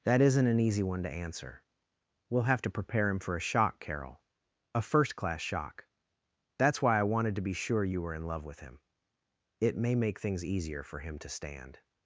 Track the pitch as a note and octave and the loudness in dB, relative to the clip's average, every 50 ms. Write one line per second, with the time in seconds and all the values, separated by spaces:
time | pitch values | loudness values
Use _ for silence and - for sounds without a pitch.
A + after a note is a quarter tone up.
0 | _ A2+ B2 B2+ C#3 C#3 B2+ C#3 B2+ A#2+ A2+ A2+ A2+ A2+ G2+ G#2 G2 F#2 F#2 F#2 | _ 4 6 6 6 6 6 6 4 6 6 4 4 4 2 2 0 0 0 -2
1 | F2 E2 C#2 E2+ F2 E2+ E2 - - B1+ C2 - _ _ _ _ _ _ _ _ | -4 -4 -6 -6 -8 -8 -8 -10 -12 -14 -16 -18 _ _ _ _ _ _ _ _
2 | _ _ _ _ _ _ A#2+ B2 A2+ B2+ C3 A#2+ - G2+ - - G2 - - A2+ | _ _ _ _ _ _ -2 0 2 2 2 2 2 -4 -2 -4 -6 -2 0 2
3 | G#2 G2+ F#2+ F#2 - - F2 E2 - - - A#2+ A2 F#2+ - _ - - D2+ D2 | 2 2 0 -2 -2 -4 -4 -4 -4 0 2 2 2 2 0 _ -8 -8 -6 -6
4 | C2+ B1+ C2+ _ _ _ _ _ _ _ _ _ _ _ _ A#2+ - - - D3+ | -8 -10 -14 _ _ _ _ _ _ _ _ _ _ _ _ -4 -2 2 2 2
5 | C#3+ - - - G#2+ F2 D#2+ D#2+ - - - E2+ D2+ C2 - - _ _ _ _ | 2 2 -2 -4 -4 -4 -4 -4 -6 -4 -4 -4 -6 -6 -12 -18 _ _ _ _
6 | _ _ _ _ _ _ _ _ _ _ _ - C3 C#3+ D3 - C#3 B2 A2+ G#2+ | _ _ _ _ _ _ _ _ _ _ _ 2 2 2 2 2 2 4 4 4
7 | G#2 G2+ A2 A2+ A2+ A2 G2 G2+ F#2 G2 F#2 - - - A#2+ G#2+ G2+ F#2+ F#2 F2+ | 4 2 2 2 0 0 -2 -2 -2 -2 -4 -4 -2 -2 0 0 0 0 -2 -2
8 | E2+ E2+ D#2+ D#2+ E2 E2 E2 D#2+ D2 D2 C#2+ - D2 C2 B1 - _ _ _ _ | -4 -4 -6 -6 -4 -4 -6 -6 -6 -10 -14 -14 -16 -18 -18 -20 _ _ _ _
9 | _ _ _ _ _ _ _ _ _ _ _ _ A2 A#2 C#2 F2 A2+ A#2+ B2 B2 | _ _ _ _ _ _ _ _ _ _ _ _ 0 0 0 0 0 0 2 2
10 | A2+ G#2+ G2 - - G#2 F#2+ F2 E2+ E2 G2 F#2+ D#2+ D#2 D2+ C#2+ C#2+ - D#2 D2 | 0 0 -2 -2 -4 -2 -2 -2 -2 -2 -2 -2 -2 -4 -6 -8 -10 -10 -12 -10
11 | C#2 E2 D#2 D2+ - D2 - - D#2 D2+ C#2+ C2+ C2 C2 - - _ _ _ _ | -8 -10 -10 -10 -10 -12 -12 -10 -10 -12 -12 -14 -16 -18 -20 -20 _ _ _ _
12 | _ | _